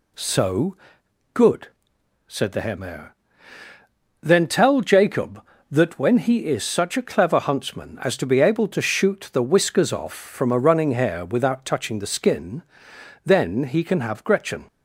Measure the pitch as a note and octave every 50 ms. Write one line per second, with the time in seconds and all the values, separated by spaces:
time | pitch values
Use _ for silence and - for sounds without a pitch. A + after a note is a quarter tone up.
0 | _ _ _ - - - - C#3+ A2 F#2+ F#2 G2 C#3+ G3 - _ - - _ _
1 | _ _ _ _ _ _ _ - A#3+ G3 - - - - _ _ _ _ _ _
2 | _ _ _ _ _ _ - - A#2+ G2 - - F#2 A2 G2+ F#2 F#2+ F2+ E2 D2
3 | D#2 D#2 _ _ _ _ _ _ - - - - - - - - _ _ _ _
4 | _ _ _ _ - D3+ E3+ F3 E3+ - - - G#3+ C4+ C#4+ C4+ G3 - G3+ F#3+
5 | G#3 F#3+ - - - - G2 G2+ _ _ _ _ _ _ C#3+ D3 E3+ E3 - -
6 | C3+ E3 B3 A3 C#3+ A#3 A#3+ A3+ - D#3 C#3 G2+ - - - - F3 F3 - C4+
7 | B3 - - - F#3 D#3+ E3+ C3+ - - C#3+ C3 - - - - D2 C#2+ - -
8 | - C3 - - D3 C3 C3 B2+ C#3+ G3 A3+ A#3 A3 - - D#3+ B2+ - - -
9 | - G3 G3 - - - - C#3 A#2+ B2+ E3+ G3 - - - G3+ E3 A#2+ A#2 D#2+
10 | D2+ D#2+ - - - - - - C#3 A#2+ A#2+ B2 B2 D#3 E3 D#3+ D#3 D3 A#2+ A#2+
11 | B2+ G#2+ E2+ F2 F2+ F2 A2+ B2 C3 C3 C3 C3 _ - D#3 C3+ - - A2+ G#2
12 | G2 - - - - G3+ D3 - - E2+ G#2+ E3 _ _ _ - - - - -
13 | - - - _ _ D3 F#3+ F3+ B2 E2 F#2 A#2 D3 B2+ B2+ E3 E3 - F#3+ E3
14 | A#2+ A2 G#2+ - _ - G#3 - - - - D#2 D2 _ _ _